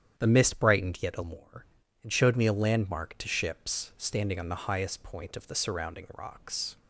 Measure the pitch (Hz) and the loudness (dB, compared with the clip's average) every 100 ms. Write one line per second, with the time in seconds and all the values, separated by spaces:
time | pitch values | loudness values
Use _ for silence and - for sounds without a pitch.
0 | _ _ 113 123 120 - 113 98 92 92 | _ _ 6 6 6 4 4 4 0 -4
1 | 90 - 85 80 - - - _ _ _ | -6 -6 -8 -12 -16 -20 -20 _ _ _
2 | 113 - 127 120 110 104 107 113 98 80 | -6 4 4 6 2 4 2 2 0 -4
3 | 82 - - - 82 - - - - - | -6 -10 -6 -4 -4 -6 -8 -8 -8 -8
4 | - 110 101 90 85 87 - 95 95 - | -4 -2 -2 -4 -4 -6 -4 -2 -2 -6
5 | - 87 87 - - - - 87 82 85 | -12 -12 -10 -12 -8 -4 -4 -4 -6 -8
6 | - - 110 - - - - - | -14 -14 -14 -14 -10 -8 -8 -10